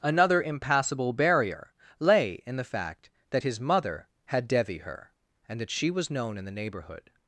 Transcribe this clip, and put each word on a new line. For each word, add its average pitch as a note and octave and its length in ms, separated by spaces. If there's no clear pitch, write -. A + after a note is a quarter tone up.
Another F3 380
impassable C#3 720
barrier C3 600
lay D#3 480
in B2 80
the C3 80
fact F2+ 480
that C3 140
his A#2+ 180
mother C3 480
had B2 200
devi A2+ 300
her, - 340
and A2+ 100
that A2+ 120
she D#3+ 200
was F3+ 180
known A#2 280
in F#2+ 80
the G2 100
neighborhood. F#2+ 540